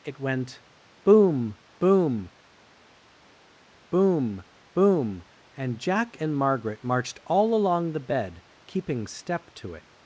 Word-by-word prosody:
It 145 -2 -11
went 130 -1 -5 0.4
Boom! 175 - +6 0.2
Boom! 165 - +3 1.6
Boom! 155 - +1 0.3
Boom! 155 - +2 0.3
and 125 -4 -5
Jack 220 - -1
and 155 -2 -2
Margaret 125 -6 -1
marched 125 0 -2
all 220 +3 +3
along 175 -6 +1
the 155 - -3
bed, 90 - -5 0.2
keeping 150 - -5
step 175 -2 -7
to - - -12
it. - - -18
140 Hz, 115 wpm, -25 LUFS, 120-185 Hz, 1.6 s, Boom